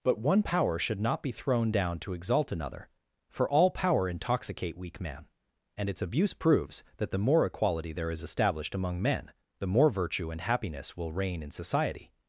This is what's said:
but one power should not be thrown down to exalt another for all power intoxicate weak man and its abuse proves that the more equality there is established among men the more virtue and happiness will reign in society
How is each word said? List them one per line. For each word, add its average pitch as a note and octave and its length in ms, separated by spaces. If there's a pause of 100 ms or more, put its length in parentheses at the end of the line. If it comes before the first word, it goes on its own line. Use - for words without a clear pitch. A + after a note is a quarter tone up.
but B2+ 160
one D#3+ 220
power A2+ 380
should G2+ 200
not A2+ 220
be C3+ 100
thrown A#2 400
down F2+ 300
to F#2 140
exalt G#2 380
another D#2 360 (400)
for - 200
all E3 220
power A#2+ 380
intoxicate F2 720
weak F2+ 220
man D2 280 (480)
and G2+ 140
its F#2 120
abuse B2 320
proves G2+ 500 (140)
that G#2 140
the G2 60
more B2+ 280
equality E2 460
there E2 180
is E2 140
established - 500
among F2+ 280
men A2 300 (280)
the G2 80
more B2+ 220
virtue F2+ 420
and D#2 100
happiness F2+ 540
will E2 160
reign F2+ 300
in D2 80
society - 640 (160)